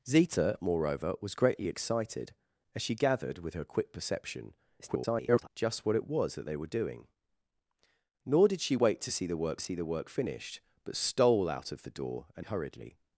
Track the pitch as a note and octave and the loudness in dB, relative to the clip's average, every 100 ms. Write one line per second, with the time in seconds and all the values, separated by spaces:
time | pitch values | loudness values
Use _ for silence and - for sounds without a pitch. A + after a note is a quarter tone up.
0 | - D3+ F3 - E2 - F2+ E2+ D2+ C#2 | 4 4 4 2 2 0 0 2 2 0
1 | D#2 - G2+ - B2+ - F2+ - - A2+ | -2 -4 -6 2 2 2 -4 -4 -2 -2
2 | A2 - - - _ _ _ - - A#2 | -2 -6 -10 -14 _ _ _ -8 -4 2
3 | C3+ C3 C2 E2+ E2 E2 D2 - - - | 2 2 -2 -6 -6 -6 -2 -2 -2 -8
4 | - F#2+ - - A1 - _ _ - B2+ | -4 -4 -4 -12 -12 -18 _ _ -4 -2
5 | B2 A#2 B1+ A#2+ - - A2+ - G#2+ A2 | 0 -2 2 2 2 -2 -2 0 0 0
6 | - D3+ E2 - A#1+ D2+ D#2 A2+ E2+ A#1 | 0 -2 -2 -4 -6 -6 -4 -2 -4 -6
7 | - _ _ _ _ _ _ _ _ _ | -16 _ _ _ _ _ _ _ _ _
8 | _ _ B2+ D3+ G3+ F#3+ - C3 A#2 - | _ _ 2 6 6 4 0 4 4 4
9 | - - F2 E2+ D#2+ - - F2 D#2+ E2 | -4 -4 -2 0 -2 -2 -6 -4 -2 -4
10 | - - - A#1+ - - _ _ - - | -2 -2 -2 -4 -10 -14 _ _ -8 -4
11 | - - B2 A2 F2 C#2 - C#2+ - - | -4 4 6 6 2 -2 -6 -10 -10 -8
12 | B1+ B1 C#2 - E2+ G2+ C#2 A#1+ A1+ _ | -6 -6 -10 -14 -6 -4 -4 -8 -16 _
13 | _ | _